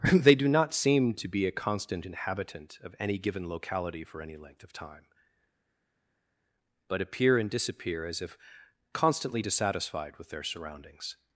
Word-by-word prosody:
They 160 Hz, -7 st, +9 dB
do 140 Hz, 0 st, +2 dB
not 155 Hz, +2 st, +4 dB
seem 140 Hz, -5 st, +4 dB
to -, -, -7 dB
be 100 Hz, +1 st, -1 dB
a 95 Hz, -, 0 dB
constant 100 Hz, -3 st, -4 dB
inhabitant 90 Hz, -3 st, -8 dB
of -, -, -15 dB
any 100 Hz, -1 st, -3 dB
given 95 Hz, -2 st, -5 dB
locality 85 Hz, 0 st, -6 dB
for 80 Hz, -, -15 dB
any 80 Hz, 0 st, -12 dB
length 75 Hz, -2 st, -20 dB
of -, -, -22 dB
time, -, -, -15 dB, 1.8 s
but 95 Hz, 0 st, -2 dB
appear 125 Hz, +7 st, +3 dB
and 110 Hz, -3 st, -1 dB
disappear 90 Hz, -7 st, -2 dB
as 85 Hz, 0 st, -5 dB
if -, -, -10 dB, 0.5 s
constantly 135 Hz, -7 st, +1 dB
dissatisfied 105 Hz, -1 st, -1 dB
with -, -, -18 dB
their -, -, -9 dB
surroundings. 75 Hz, -3 st, -9 dB
100 Hz, 155 wpm, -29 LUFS, 85-120 Hz, 1.8 s, They